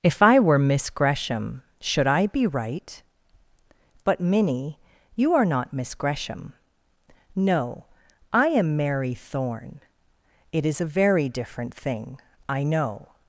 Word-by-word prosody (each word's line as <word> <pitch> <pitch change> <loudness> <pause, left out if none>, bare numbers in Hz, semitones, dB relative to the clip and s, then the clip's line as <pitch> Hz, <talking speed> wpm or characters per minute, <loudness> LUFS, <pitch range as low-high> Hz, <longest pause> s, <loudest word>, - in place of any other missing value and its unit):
If 175 +3 +4
I 235 +6 +10
were 155 - +6
Miss 140 0 +2
Gresham, 135 -5 -2 0.2
should 140 -3 +1
I 175 +9 +4
be 240 +3 0
right?" 135 - -7 1.0
"But, 195 -1 +1
Minnie, 175 -7 0 0.3
you 270 +9 +2
are 290 -8 +5
not 135 -7 -2
Miss 130 -2 -5
Gresham." 145 0 -5 0.8
"No, 180 -10 0 0.5
I - - +6
am 210 - +2
Mary 140 -3 -1
Thorne; 125 -2 -7 0.7
it 160 -1 -1
is 155 -2 +1
a 175 - -1
very 185 -1 +3
different 120 -1 -8
thing, 130 -1 -7 0.3
I 140 0 -2
know. 150 -8 -2
145 Hz, 130 wpm, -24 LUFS, 130-185 Hz, 1.0 s, I